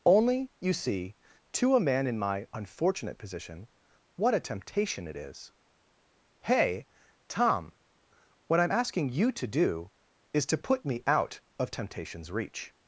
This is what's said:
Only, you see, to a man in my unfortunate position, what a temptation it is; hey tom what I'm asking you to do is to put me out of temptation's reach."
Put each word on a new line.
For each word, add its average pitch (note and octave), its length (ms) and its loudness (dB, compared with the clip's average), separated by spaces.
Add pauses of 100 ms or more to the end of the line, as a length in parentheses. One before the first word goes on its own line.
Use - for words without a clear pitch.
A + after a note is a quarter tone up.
Only, A#3+ 540 6
you F#3 140 0
see, G2 420 -2 (380)
to C4 220 4
a B3 40 6
man C3+ 280 2
in A#2 100 -2
my G2+ 360 -2
unfortunate A2+ 640 -4
position, F#2 500 -12 (480)
what A#3 180 2
a F#3+ 60 0
temptation A2+ 680 -4
it D#2 80 -8
is; D2 360 -12 (920)
hey C3 440 2 (420)
tom A2 480 0 (720)
what E3 120 4
I'm E3+ 140 2
asking F#3 380 0
you F3 240 2
to C3 140 -4
do G#2 440 0 (420)
is D3 140 2
to D#3+ 100 0
put C4 280 0
me B2 200 -4
out C#3 360 0 (180)
of C3 120 0
temptation's E2+ 600 -8
reach." - 420 -6 (140)